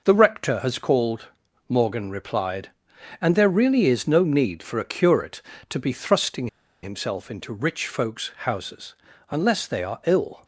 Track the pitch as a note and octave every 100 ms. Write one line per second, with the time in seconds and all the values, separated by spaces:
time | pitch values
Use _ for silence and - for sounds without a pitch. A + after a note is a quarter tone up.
0 | - G3+ G#3+ - - A2 B2+ - - C3
1 | A#2 A2+ - _ _ _ _ A#2+ A2+ A2+
2 | G2 G2 - A2+ F#2+ F#2+ F#2+ _ _ _
3 | - - E3+ F3 G3+ F3+ C4 C4+ E3 A#2+
4 | - D#3+ F3+ C#3+ A#2 E2 - A#2 - -
5 | F3 C3+ D2+ - - - - - C3 B2
6 | - G3 - - A#2+ _ _ _ G2 G2+
7 | A#2+ F#2+ - G#2 - G#2 D3+ - - -
8 | A2+ A2 - - - G#2+ - - - _
9 | _ - _ D3 G#3 G#3+ - G2+ F2+ A2+
10 | - F3 D2+ -